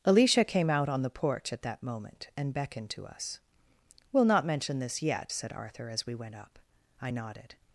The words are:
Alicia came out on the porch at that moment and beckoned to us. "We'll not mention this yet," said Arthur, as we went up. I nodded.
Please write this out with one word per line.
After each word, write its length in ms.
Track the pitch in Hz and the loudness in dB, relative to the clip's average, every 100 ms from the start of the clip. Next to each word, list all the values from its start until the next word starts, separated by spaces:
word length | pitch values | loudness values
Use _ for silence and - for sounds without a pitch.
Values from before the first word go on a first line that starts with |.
Alicia 400 | - 196 254 - | 8 8 8 6
came 280 | 208 190 160 | 4 2 2
out 180 | 147 143 | 2 2
on 140 | 135 | 0
the 80 | 131 | -2
porch 420 | - 151 123 - | 0 -2 -2 -6
at 80 | 120 | -8
that 220 | 123 107 | -8 -8
moment 460 | 127 113 104 _ - - | -8 -8 -10 _ -12 -6
and 160 | 143 | -4
beckoned 360 | 139 139 - 107 | -4 -6 -8 -10
to 140 | - | -12
us. 360 | 95 - - - _ _ _ _ _ _ _ | -12 -10 -10 -10 _ _ _ _ _ _ _
"We'll 100 | 269 | 4
not 220 | 226 202 | 6 6
mention 340 | 151 147 - 135 | 2 -2 -2 -4
this 240 | 123 - | -4 -2
yet," 300 | 156 110 - | 0 -2 -4
said 200 | - - | -8 -8
Arthur, 360 | - 110 - 117 | -10 -12 -12 -8
as 160 | 113 | -8
we 80 | - | -6
went 220 | 117 113 | -8 -10
up. 240 | 107 104 - _ _ _ _ | -14 -18 -20 _ _ _ _
I 100 | 131 | -6
nodded. 460 | 120 110 104 - - _ | -6 -8 -12 -18 -20 _